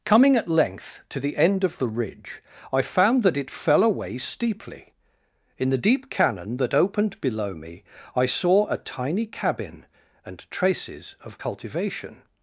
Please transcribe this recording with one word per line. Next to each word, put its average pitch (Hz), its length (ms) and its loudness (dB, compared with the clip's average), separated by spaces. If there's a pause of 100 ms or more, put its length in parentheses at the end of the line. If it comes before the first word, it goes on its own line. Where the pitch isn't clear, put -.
Coming 262 320 6
at 240 140 -2
length 123 600 0
to - 100 -6
the 143 180 -4
end 185 260 4
of 175 140 -2
the 127 100 0
ridge, - 540 -6 (320)
I 131 80 2
found 214 420 2
that 156 140 2
it 143 140 -4
fell 160 320 4
away 120 340 0
steeply. - 760 -6 (640)
In 131 120 0
the 131 80 2
deep 233 320 0
canon 113 480 0
that 123 160 0
opened 180 480 0
below 107 320 -2
me 82 300 -12 (320)
I 127 100 4
saw 185 420 2
a 147 100 -2
tiny 170 500 -4
cabin 107 580 -6 (400)
and 92 240 -14
traces - 720 -4
of 110 160 -16
cultivation. 113 880 -8 (200)